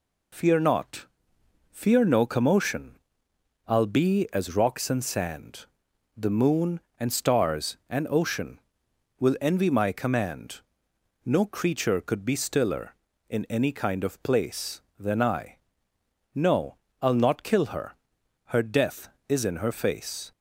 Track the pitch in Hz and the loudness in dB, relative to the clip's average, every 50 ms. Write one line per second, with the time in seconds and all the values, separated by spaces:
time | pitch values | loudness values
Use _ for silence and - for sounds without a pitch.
0 | _ _ _ _ _ _ - - - 170 165 160 160 156 123 82 - _ - - | _ _ _ _ _ _ -10 0 2 4 4 4 4 2 2 2 -2 _ -14 -16
1 | - _ _ _ _ _ _ _ _ _ _ _ _ _ _ - - 202 233 247 | -16 _ _ _ _ _ _ _ _ _ _ _ _ _ _ -4 2 4 4 4
2 | 240 180 127 110 120 - - 123 117 139 185 208 - - - 147 139 127 - _ | 4 4 4 4 2 2 0 0 2 4 4 2 2 0 -6 -8 -10 -14 -20 _
3 | _ _ _ _ _ _ _ _ _ _ _ _ _ - 113 113 113 104 101 131 | _ _ _ _ _ _ _ _ _ _ _ _ _ 0 2 2 2 2 2 2
4 | 170 185 196 202 190 - - 98 90 90 82 101 110 127 - - - - 131 127 | 2 2 2 0 0 -2 -2 -4 -4 0 2 2 2 2 0 -4 -4 -4 -4 -4
5 | 123 - - 110 90 87 78 71 - 55 - - - _ _ _ _ _ _ _ | -4 -4 -4 -4 -4 -4 -6 -10 -14 -18 -20 -20 -20 _ _ _ _ _ _ _
6 | _ _ _ 110 107 104 101 110 123 143 151 160 170 175 175 165 _ _ _ _ | _ _ _ -4 -2 0 2 4 4 4 4 2 0 -2 -4 -6 _ _ _ _
7 | 117 120 - - _ 135 123 117 92 82 78 76 - - - _ _ _ - 135 | -6 -4 -4 0 _ 2 4 4 4 2 0 -4 -6 -8 -10 _ _ _ -4 -4
8 | 151 - 143 156 170 - - - 87 65 64 _ _ _ _ _ _ _ _ _ | -2 0 0 0 0 0 -4 -6 -6 -8 -10 _ _ _ _ _ _ _ _ _
9 | _ _ _ _ 123 131 135 - 139 147 180 185 196 185 143 113 104 98 92 - | _ _ _ _ 2 2 2 2 0 0 2 2 2 2 2 2 2 0 -2 -2
10 | - 127 127 120 104 87 76 64 57 - - - _ _ _ _ _ _ _ _ | -2 0 0 0 0 -2 -6 -10 -12 -16 -18 -18 _ _ _ _ _ _ _ _
11 | _ _ _ _ _ 123 127 170 214 202 - - - 180 156 - - 120 98 87 | _ _ _ _ _ 0 2 2 2 0 -2 -2 -2 -2 -2 0 0 0 0 0
12 | - - 113 101 98 113 135 135 - - - 143 123 101 80 62 52 - _ _ | 0 -4 -6 -4 -2 -4 -4 -4 -4 -2 0 0 0 0 -2 -4 -8 -12 _ _
13 | _ _ _ _ _ _ - 107 101 _ 117 113 127 147 139 - - 104 95 95 | _ _ _ _ _ _ -6 -6 -4 _ -2 0 0 -2 -2 -2 -2 -2 -2 -2
14 | 92 92 - _ _ - 131 113 90 - - - - - - - _ _ _ _ | -4 -6 -6 _ _ 0 0 0 0 -2 -8 -10 -10 -12 -12 -16 _ _ _ _
15 | 101 101 104 110 120 120 95 76 55 - - _ _ _ _ _ _ _ _ _ | -6 -4 0 0 0 0 -2 -4 -8 -12 -20 _ _ _ _ _ _ _ _ _
16 | _ _ _ _ _ _ _ 135 156 180 151 95 73 67 - _ _ _ _ _ | _ _ _ _ _ _ _ 0 2 2 2 2 0 -6 -14 _ _ _ _ _
17 | - 131 127 120 117 127 151 - - - 220 202 160 - - 82 - - - _ | 0 2 2 4 4 2 2 0 -2 0 0 0 0 0 -4 -10 -10 -10 -16 _
18 | _ _ _ _ _ _ _ _ _ _ - 120 113 110 104 139 131 - - - | _ _ _ _ _ _ _ _ _ _ 0 0 0 2 0 0 0 0 -4 -12
19 | - - _ _ _ - 139 135 117 98 87 82 98 117 - - - 104 80 - | -20 -20 _ _ _ -2 -2 0 0 -2 -4 -2 -4 -4 -4 -2 -2 -2 -2 -2
20 | - - - - - - _ _ | -10 -12 -12 -12 -14 -16 _ _